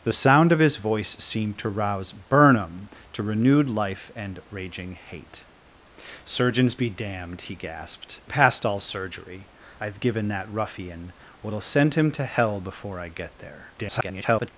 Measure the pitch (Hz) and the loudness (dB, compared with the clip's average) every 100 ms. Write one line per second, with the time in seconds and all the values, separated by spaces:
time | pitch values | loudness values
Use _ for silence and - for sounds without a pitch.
0 | 117 - 135 143 165 160 156 - 107 107 | 0 4 6 8 6 6 4 2 -2 -2
1 | 101 - - 113 107 101 113 101 101 98 | -2 -4 -4 -2 -2 -4 -6 -2 -2 -2
2 | 95 - - 139 143 120 87 87 104 - | -6 -12 2 8 8 8 2 -10 -16 -20
3 | - - 104 107 123 147 139 107 101 95 | -12 -6 -2 2 4 4 4 0 -2 -6
4 | - 117 101 87 - 101 92 87 90 90 | -12 -12 -10 -12 -12 -12 -10 -10 -12 -14
5 | - 82 - - - _ _ _ _ - | -14 -16 -14 -18 -18 _ _ _ _ -20
6 | - - - - 123 113 123 - 120 95 | -20 -16 -6 2 2 4 2 2 -4 -4
7 | 107 92 87 90 - 92 85 80 80 - | -8 -8 -10 -12 -12 -12 -10 -10 -12 -14
8 | - - - 147 131 - 117 101 - 98 | -16 -18 -8 4 4 4 -2 -2 -4 -6
9 | 95 - - 92 98 - - - 107 101 | -8 -12 -14 -16 -18 -20 -20 -10 -10 -2
10 | 123 110 104 98 98 107 107 - 90 85 | 0 0 -2 -4 -6 -4 -4 -6 -12 -12
11 | 87 - - - 107 107 - 143 147 156 | -14 -18 -20 -12 -8 -6 0 4 4 4
12 | 156 147 131 - 113 101 92 - 104 92 | 2 0 -4 0 0 0 -8 -10 -10 -10
13 | 87 82 85 - - 78 - - 104 - | -10 -12 -12 -14 -18 -18 -20 -10 -6 -4
14 | 92 92 - 113 117 | -4 -4 0 0 0